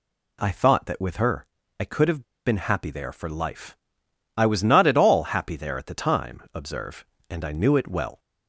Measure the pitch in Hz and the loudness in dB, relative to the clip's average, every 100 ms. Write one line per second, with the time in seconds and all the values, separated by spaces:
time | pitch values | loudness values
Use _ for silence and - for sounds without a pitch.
0 | _ _ _ _ 101 - 131 127 - - | _ _ _ _ -4 2 4 4 0 -4
1 | 92 - 120 87 _ _ _ _ - - | -4 0 -2 -2 _ _ _ _ -8 0
2 | 156 156 - _ - 104 - 101 82 71 | 0 0 -8 _ -2 -2 0 -2 -2 -8
3 | 67 - 82 78 80 - - - _ _ | -10 -8 -8 -4 -6 -6 -20 -20 _ _
4 | _ _ _ - 110 104 104 156 175 127 | _ _ _ 0 2 2 6 6 6 6
5 | 208 95 76 95 - 78 76 65 - 80 | 4 4 0 -4 -4 -8 -6 -8 -8 -6
6 | 151 139 60 62 - 82 71 67 50 - | -2 -2 -4 -16 -12 -12 -8 -8 -8 -14
7 | - _ _ 85 78 76 113 147 - 87 | -20 _ _ -8 -6 0 2 2 0 -4
8 | 60 - _ _ | -6 -10 _ _